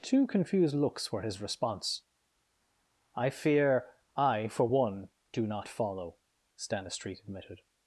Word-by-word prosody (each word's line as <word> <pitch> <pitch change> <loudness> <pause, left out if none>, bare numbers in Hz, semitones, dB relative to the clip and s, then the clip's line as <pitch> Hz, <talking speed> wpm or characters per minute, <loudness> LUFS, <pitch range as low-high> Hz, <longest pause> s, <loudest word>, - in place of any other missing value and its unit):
Two 265 0 +4
confused 185 -7 +3
looks 145 -1 0
were - - -3
his 105 -3 -5
response. 100 - -2 1.1
"I 125 +2 +1
fear 140 -2 +3 0.2
I, 130 -6 +3
for 115 +2 +2
one, 110 -7 +1 0.2
do 115 -3 -1
not 105 -1 -5
follow," 95 -7 -4 0.4
Stanistreet 95 -1 -6
admitted. 95 -2 -14
120 Hz, 120 wpm, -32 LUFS, 100-145 Hz, 1.1 s, Two